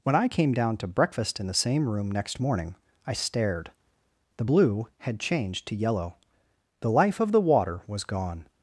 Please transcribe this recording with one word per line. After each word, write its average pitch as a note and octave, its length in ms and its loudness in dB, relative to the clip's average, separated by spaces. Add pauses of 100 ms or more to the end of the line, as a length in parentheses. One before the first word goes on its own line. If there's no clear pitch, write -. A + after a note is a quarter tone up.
When C3+ 120 2
I A3 120 4
came D#3+ 240 2
down A#2 260 2
to G#2 100 -6
breakfast A#2+ 520 0
in G2+ 60 -6
the F#2+ 80 -4
same C#3 340 0
room G#2 220 -2
next G2+ 300 -4
morning, F#2+ 360 -2 (300)
I A#2 80 -4
stared. G2 580 -2 (680)
The - 80 -2
blue A2+ 440 2 (120)
had A2 200 -6
changed G2+ 480 -4
to A2+ 80 -6
yellow. G2+ 400 -2 (640)
The A#2 120 -2
life F3 280 2
of G#3+ 140 0
the A3 80 6
water G2+ 440 2
was G#2 200 -8
gone. F2+ 420 -6 (160)